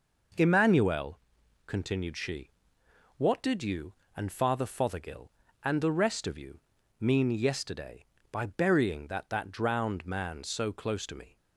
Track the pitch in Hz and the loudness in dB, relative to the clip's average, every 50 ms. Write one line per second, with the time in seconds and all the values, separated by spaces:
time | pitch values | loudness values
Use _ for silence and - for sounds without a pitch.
0 | _ _ _ _ _ _ - - 165 170 180 196 214 226 196 139 104 92 82 73 | _ _ _ _ _ _ 2 4 6 6 8 8 8 8 8 6 6 4 2 0
1 | 69 71 85 _ _ _ _ _ _ _ _ _ _ - - 101 87 - 101 95 | -4 -8 -10 _ _ _ _ _ _ _ _ _ _ -4 -4 -4 -2 -2 -2 -2
2 | 90 85 78 - - - 85 71 65 _ _ _ _ _ _ _ _ _ _ _ | -2 -4 -6 -6 -8 -6 -8 -8 -10 _ _ _ _ _ _ _ _ _ _ _
3 | _ _ _ - 131 185 262 - - 262 254 190 127 104 95 82 76 90 - _ | _ _ _ 0 0 0 0 0 -2 -2 -2 -2 -2 -2 -2 -4 -6 -12 -16 _
4 | _ _ _ - 104 98 - - 131 127 131 127 131 - - - 131 117 - 82 | _ _ _ -6 -6 -6 -2 0 2 2 2 0 -2 -6 -2 -2 -2 -2 -2 -6
5 | - - 67 57 60 - _ _ _ _ _ _ - 135 151 151 147 160 156 165 | -10 -10 -14 -14 -16 -20 _ _ _ _ _ _ -2 -2 0 2 2 2 2 2
6 | 202 226 - - - 95 73 73 67 67 - - _ _ _ _ _ _ _ _ | 0 0 0 -4 -6 -6 -6 -6 -12 -14 -16 -20 _ _ _ _ _ _ _ _
7 | 110 120 131 135 131 123 117 107 113 135 139 - - - - - 69 64 60 - | 2 2 4 4 4 2 2 2 0 0 -2 -2 -8 -8 -8 -10 -10 -12 -14 -18
8 | _ _ _ _ _ _ - 104 117 101 - - 170 190 185 156 123 98 80 73 | _ _ _ _ _ _ -6 -6 -6 -6 0 2 4 4 6 6 4 2 0 -4
9 | 73 - 95 95 - _ 107 107 - 98 98 - 113 117 117 120 113 110 101 87 | -8 -6 -6 -8 -4 _ -4 -4 -4 -6 -4 0 0 2 2 2 0 0 -2 -4
10 | 82 90 95 98 92 87 80 71 67 - - - 113 107 101 - - 113 110 92 | -4 -4 -4 -2 -2 -4 -6 -8 -8 -8 -4 -2 -2 -2 -4 -4 -4 -4 -4 -4
11 | - - 82 65 - - _ _ _ _ _ | -6 -10 -12 -14 -14 -18 _ _ _ _ _